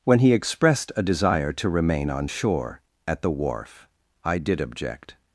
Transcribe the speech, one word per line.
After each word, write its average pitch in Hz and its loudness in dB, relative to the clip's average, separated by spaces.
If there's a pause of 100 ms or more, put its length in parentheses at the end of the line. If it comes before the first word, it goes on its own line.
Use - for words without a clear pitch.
When 123 6
he 127 6
expressed - 0
a 107 -2
desire 87 0
to 95 -4
remain 82 0
on 69 -4
shore, 71 -4 (260)
at 80 -4
the 90 0
wharf, 67 -6 (360)
I 85 -2
did 87 -2
object. 64 -10 (180)